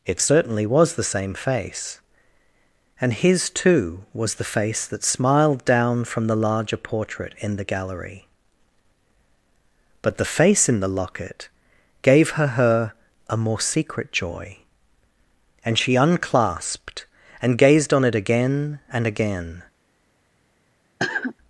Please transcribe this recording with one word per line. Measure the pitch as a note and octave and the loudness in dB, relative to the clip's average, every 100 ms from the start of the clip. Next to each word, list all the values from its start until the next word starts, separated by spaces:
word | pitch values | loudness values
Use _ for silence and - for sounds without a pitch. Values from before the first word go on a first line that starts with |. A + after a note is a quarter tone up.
It | - F#2 | -4 -2
certainly | - D3+ A2+ G#2+ | 4 4 2 -2
was | G#2 C3+ E3+ | 0 4 2
the | - | 2
same | - G2+ G2 | -4 -4 -4
face, | F#2 - B2+ F2+ - - - _ _ _ _ _ _ _ _ _ _ | -4 -4 -4 -6 -10 -12 -14 _ _ _ _ _ _ _ _ _ _
and | B2+ | -4
his, | A2+ F3+ F#3 - | 2 2 2 -2
too, | - F#3 E3+ F2 F2+ - | 0 2 4 2 -8 -12
was | A2+ A2 | -6 -4
the | - | -4
face | A2+ A#2 G#2+ G#2+ - | -4 -2 -2 -4 -8
that | G#2 | -6
smiled | - - B2+ C#3+ D3+ C3+ | -4 0 2 4 4 2
down | - B2 A#2+ A#2+ | 2 4 4 0
from | A2+ - A2+ | -2 -2 0
the | |
larger | G#2+ A2 A2 G#2+ A2 | 0 0 0 -2 -8
portrait | - A2 G#2 - F2+ - | -6 -6 -6 -10 -12 -8
in | G#2 | -6
the | G2+ | -6
gallery. | G2 G2 F#2+ F2+ F2+ F#2+ _ _ _ _ _ _ _ _ _ _ _ _ _ _ _ _ _ _ | -4 -6 -6 -10 -12 -16 _ _ _ _ _ _ _ _ _ _ _ _ _ _ _ _ _ _
But | A2 - | -4 -2
the | |
face | G2 - F3 G3+ - | -4 4 4 4 2
in | A2 | 2
the | F#2+ | 0
locket | F#2+ F#2 - F2+ - - _ _ _ _ _ | -2 -6 -8 -14 -14 -20 _ _ _ _ _
gave | - C#3+ D#3 | 4 6 4
her | - D3 | 0 -2
her | A#2+ A#2+ A2+ A2+ - _ _ - | 2 2 2 -2 -8 _ _ -6
a | A2 | -2
more | A2 A2 | -2 -2
secret | - D#3+ D#3 - - | -2 -4 -4 -8 -6
joy | - F2+ - F#2 - _ _ _ _ _ _ _ _ _ _ | -6 -6 -10 -14 -20 _ _ _ _ _ _ _ _ _ _
and | A#2+ A2+ | -4 -2
she | - | 2
unclasped | B2 D3+ F3 - B2+ G#2 E2+ - - - - - _ _ - | 4 4 2 2 2 2 -2 -10 -10 -14 -18 -18 _ _ -4
and | A#2+ A#2 | -2 6
gazed | C3+ D#3 C#3 | 6 6 4
on | C#3+ | 2
it | B2+ | 2
again | A2 G2 A#2 B2+ C#3+ D3 D3 _ | 0 0 0 2 -2 -4 -8 _
and | B2 | -4
again. | A2+ G#2+ G#2+ F#2+ E2+ F2 - _ _ _ _ _ _ _ _ _ _ _ _ _ G#4+ A4+ - - | -4 -2 -2 -2 -8 -12 -18 _ _ _ _ _ _ _ _ _ _ _ _ _ -6 -4 -8 -10